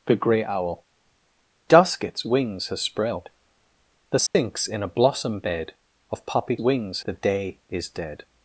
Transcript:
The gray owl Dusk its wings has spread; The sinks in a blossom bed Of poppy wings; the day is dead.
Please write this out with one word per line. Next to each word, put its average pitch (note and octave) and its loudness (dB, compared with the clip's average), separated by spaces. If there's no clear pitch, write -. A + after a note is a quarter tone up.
The A#2+ 6
gray A2+ 2
owl F#2 -6
Dusk F3+ 6
its - -8
wings A2+ -2
has F#2 -6
spread; G#2+ -4
The - 0
sinks - -2
in G#2 -4
a F2+ -8
blossom A#2+ 2
bed E2 -4
Of - -10
poppy A#2+ -2
wings; A2+ 0
the G2+ -4
day G2 -2
is F2 -6
dead. D#2 -10